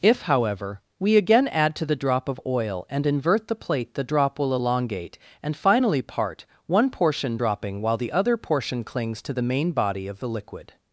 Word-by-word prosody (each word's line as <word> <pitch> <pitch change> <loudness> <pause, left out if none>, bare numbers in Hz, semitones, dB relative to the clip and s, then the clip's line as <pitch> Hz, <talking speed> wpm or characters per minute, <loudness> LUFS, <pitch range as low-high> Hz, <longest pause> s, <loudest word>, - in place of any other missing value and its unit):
If, 225 +6 +5
however, 105 - 0 0.2
we 210 +3 +5
again 225 +5 +6
add 155 - +2
to 160 - -3
the 150 0 +1
drop 130 -1 -1
of 135 - -4
oil 110 -8 -2
and 140 +1 -2
invert 165 +10 +2
the 225 - -1
plate 130 - -4
the 140 - -2
drop 140 +1 +1
will 135 -2 +1
elongate 120 -7 -2 0.2
and 150 +1 -4
finally 200 - +4
part, - - -5 0.2
one 210 +10 +4
portion 150 - 0
dropping 105 -3 -2
while 115 +1 +1
the 120 -1 -4
other 235 +6 +2
portion 130 - -2
clings 115 -1 -5
to 140 - -5
the 125 -1 -2
main 135 +8 0
body 100 - -1
of 100 0 -9
the 125 - -5
liquid. 110 -3 -9
135 Hz, 200 wpm, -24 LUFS, 115-160 Hz, 0.2 s, again